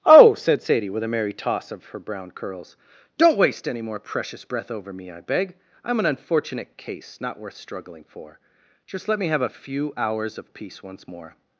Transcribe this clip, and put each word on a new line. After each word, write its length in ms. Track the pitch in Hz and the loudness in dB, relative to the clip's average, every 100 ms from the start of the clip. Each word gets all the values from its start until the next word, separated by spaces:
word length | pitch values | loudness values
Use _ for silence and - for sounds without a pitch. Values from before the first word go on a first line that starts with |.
"Oh," 280 | - 311 175 | 12 12 12
said 280 | 113 - 143 | 8 0 0
Sadie, 280 | - 123 101 | 0 0 0
with 140 | 107 | -6
a 40 | 113 | -4
merry 260 | 117 104 | -2 -4
toss 380 | 104 127 104 - | -4 -4 -4 -6
of 140 | 98 | -16
her 140 | - 104 | -12 -14
brown 320 | 90 101 92 | -10 -10 -10
curls, 440 | - 107 92 82 _ _ - _ - | -10 -10 -10 -14 _ _ -20 _ 4
"don't 200 | 330 220 | 4 6
waste 300 | 170 - 151 | 0 0 -8
any 140 | 120 | -6
more 180 | 113 107 | -6 -10
precious 460 | - 127 - - | -8 -8 -8 -12
breath 280 | - 120 101 | -8 -8 -6
over 220 | 110 95 | -10 -8
me, 180 | 92 92 | -12 -12
I 100 | 85 | -14
beg. 340 | 85 143 190 - _ _ | -4 -2 -2 -10 _ _
I'm 160 | - 240 | -4 0
an 60 | |
unfortunate 720 | 180 135 - 160 - 127 - - | 0 -2 0 0 0 -10 -10 -14
case, 420 | - 87 - - | -10 -10 -12 -10
not 200 | 123 - | -10 -10
worth 160 | 104 | -14
struggling 500 | - - 98 90 82 | -16 -12 -12 -12 -18
for. 340 | 78 92 78 - _ _ _ _ _ | -16 -16 -16 -20 _ _ _ _ _
Just 220 | 190 - | -8 -4
let 100 | 208 | -2
me 80 | 180 | 0
have 140 | 151 | 0
a 80 | 120 | -2
few 460 | - - 139 147 127 | -4 -8 -4 -4 -4
hours 420 | 110 110 110 107 | -4 -2 -4 -8
of 160 | - | -16
peace 280 | - 101 - | -16 -14 -14
once 260 | 95 95 - | -16 -16 -16
more. 280 | 87 80 - _ | -16 -16 -20 _